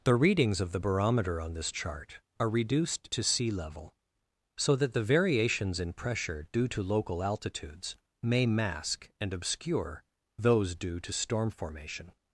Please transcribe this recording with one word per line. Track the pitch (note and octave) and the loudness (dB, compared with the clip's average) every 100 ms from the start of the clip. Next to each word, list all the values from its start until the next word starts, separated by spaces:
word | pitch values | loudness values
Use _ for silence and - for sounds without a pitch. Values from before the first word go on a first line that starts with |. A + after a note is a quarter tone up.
The | - | 4
readings | A#2+ E3 F#3+ A#2 G2 | 6 6 6 4 2
of | F2+ | 0
the | F#2 | 0
barometer | G2 F#2+ G#2 B2 F#2 E2 | 2 2 4 2 0 -4
on | E2 | -4
this | E2 D#2 | -6 -6
chart | - - D2+ - - _ _ | -6 -8 -8 -12 -20 _ _
are | A2+ | 0
reduced | A2+ A2+ C#3 E3+ - - | 2 2 2 0 -4 -4
to | - | -2
sea | A2 - A#2 | 0 0 0
level, | G2 D#2 D#2 D#2+ _ _ _ _ _ _ - | -2 -6 -10 -16 _ _ _ _ _ _ -2
so | - C3+ | 2 4
that | C#3 | 2
the | A#2+ | 0
variations | G#2+ D3+ F#3+ B2 A#2 - G2 F2 | 4 4 6 4 2 2 -2 -2
in | E2+ | -4
pressure | - B2 A#2 - D#2 D#2 | -4 -4 -4 -4 -6 -2
due | A#2 B2 | 0 0
to | - | -2
local | F#2 G#2+ G#2 F2 | 0 0 0 -2
altitudes | F#2+ G#2+ - - D#2 D#2 - - _ _ | -2 -2 -4 -8 -12 -12 -12 -12 _ _
may | A#2 B2 | 0 2
mask | B2 A2 G#2+ D#2+ - - - _ | 4 2 0 -2 -6 -6 -8 _
and | G2+ | -4
obscure | F2+ - - E3 D3 D2+ D#2 _ _ _ - | -4 -4 -6 -2 -2 -2 -10 _ _ _ 0
those | A#2 A#2 F#2+ | 4 4 2
due | F2 F#2 F2 | -2 -6 -6
to | - | -6
storm | - - A2 A2+ | -6 -2 0 -2
formation. | - D#2+ D2+ D2+ - F2 _ _ | -4 -10 -10 -12 -12 -14 _ _